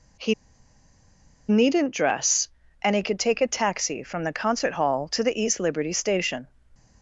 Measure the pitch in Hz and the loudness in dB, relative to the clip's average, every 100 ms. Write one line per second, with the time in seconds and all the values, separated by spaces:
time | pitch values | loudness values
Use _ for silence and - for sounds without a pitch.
0 | _ _ - 220 - _ - _ _ _ | _ _ -4 -4 -6 _ -20 _ _ _
1 | _ _ - _ - 214 254 339 277 - | _ _ -20 _ 2 4 6 4 0 0
2 | 147 117 - - - - - _ 208 208 | 0 2 0 0 -2 -10 -20 _ 0 0
3 | 196 196 233 220 254 - 214 185 - 143 | -2 -2 0 0 0 0 -2 0 -4 -6
4 | 160 175 160 156 220 240 175 175 147 135 | -6 -4 -4 -2 -2 0 -2 0 0 0
5 | 147 - 226 - 214 - 175 151 156 175 | -2 0 0 0 -2 0 0 0 -2 -2
6 | - 190 170 127 131 _ _ - _ _ | 0 0 0 -6 -12 _ _ -20 _ _